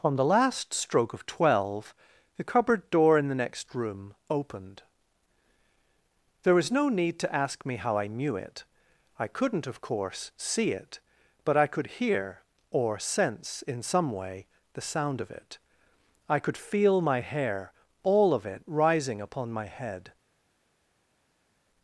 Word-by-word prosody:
On 155 -4 +3
the 135 0 +3
last 240 - +3
stroke - - +1
of - - -13
twelve, 100 +2 +2 0.4
the - - -5
cupboard 235 -5 +2
door 160 -2 +7
in 145 - 0
the 135 - -2
next 125 +1 -5
room 100 -4 -6 0.2
opened. 100 -10 -6 1.6
There 180 - +7
was 175 +5 +3
no 285 +3 +3
need 170 -7 0
to 180 -3 -2
ask 140 0 -2
me 130 - -3
how 105 -3 -1
I 100 - -3
knew 125 +8 -3
it. - - -10 0.5
I - - -3
couldn't, 205 - -2
of 125 - -10
course, 95 -2 -5
see - - 0
it, - - -9 0.4
but 150 -1 +3
I 150 0 +7
could 155 - -4
hear, 95 - -2 0.3
or 110 -3 0
sense 100 - -1
in 120 - -6
some 175 -6 +1
way, 95 0 -9 0.3
the - - -10
sound 145 -4 -3
of - - -8
it. - - -15 0.7
I - - +3
could - - -3
feel 205 -2 +3
my 140 -6 +2
hair, 120 - -4 0.3
all 200 0 +6
of - - -1
it, - - -9
rising 155 - +2
upon 115 +4 -7
my 110 -1 -5
head. 95 -2 -10
140 Hz, 155 wpm, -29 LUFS, 105-175 Hz, 1.6 s, door